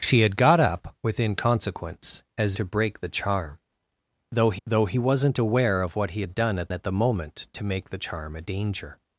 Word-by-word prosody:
She 125 -3 +6
had 105 -3 +4
got 165 +10 +7
up, 155 - +1
with 110 0 -2
inconsequence, 115 0 -1
as 105 -3 +1
to 110 - -1
break 105 +3 -1
the - - -6
charm, 90 -7 -2 0.7
though 115 -1 +4
he 100 0 -7
though 110 -1 +3
he 105 +6 -2
wasn't 135 +2 +3
aware 115 -5 +3
of 90 0 -5
what 105 -1 -1
he 105 0 -5
had 90 -3 -6
done 115 -3 0
at 85 +1 -5
at 90 - -6
the 95 - -3
moment 100 -6 -1
to - - -6
make 95 -2 -4
the 95 - -7
charm 80 -5 -6
a 80 - -10
danger. 100 +3 -5
105 Hz, 210 wpm, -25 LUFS, 95-115 Hz, 0.7 s, got